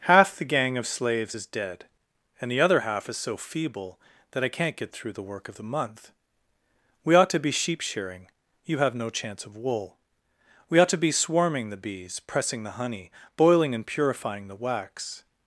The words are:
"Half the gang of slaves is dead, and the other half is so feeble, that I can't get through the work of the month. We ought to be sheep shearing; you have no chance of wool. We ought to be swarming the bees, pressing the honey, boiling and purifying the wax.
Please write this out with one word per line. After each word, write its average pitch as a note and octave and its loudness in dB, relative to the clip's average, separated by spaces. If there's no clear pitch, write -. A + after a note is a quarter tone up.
"Half F#3+ 8
the D#3+ -8
gang C3 0
of A#2 -6
slaves A#2 -2
is G#2+ -10
dead, F#2+ -8
and B2 -6
the B2 0
other E3 6
half G#2+ -4
is A2+ -8
so A2 -6
feeble, G#2+ -8
that B2+ -2
I - -2
can't D#3+ -4
get - -8
through - -8
the G2 -10
work G2+ -12
of - -18
the G#2+ -14
month. A2+ -6
We D#3+ 6
ought F3+ 8
to E3+ 2
be D3 0
sheep E3 -2
shearing; F#2 -8
you D#3+ -2
have C3 2
no A#2 -4
chance G#2 -8
of G#2 -16
wool. A2 -4
We E3 6
ought F3 8
to E3 0
be D#3+ 4
swarming D#3 0
the G2 -12
bees, F#2 -10
pressing C3 -4
the G#2 -12
honey, A#2 -8
boiling D#3+ 6
and A2+ -4
purifying A2+ -4
the G2 -14
wax. A2 -8